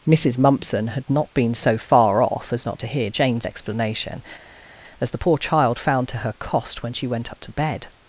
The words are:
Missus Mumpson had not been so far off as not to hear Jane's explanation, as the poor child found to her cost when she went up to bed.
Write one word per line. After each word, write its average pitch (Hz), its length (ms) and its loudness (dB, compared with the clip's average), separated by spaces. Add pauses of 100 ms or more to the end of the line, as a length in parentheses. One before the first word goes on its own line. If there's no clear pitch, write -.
Missus 151 320 4
Mumpson 127 540 2
had 131 180 -6
not 147 280 0
been 120 180 2
so 113 240 4
far 113 460 4
off - 280 -4
as 123 140 -2
not - 140 -6
to - 80 -8
hear 110 240 -4
Jane's 120 360 0
explanation, - 760 -6 (800)
as 127 80 0
the 127 100 -6
poor 160 200 2
child 135 400 0
found 131 300 0
to 117 100 -8
her 110 200 -6
cost - 440 -4
when 120 100 -8
she - 140 -6
went 117 240 -4
up - 100 -16
to - 100 -12
bed. 147 360 -4 (220)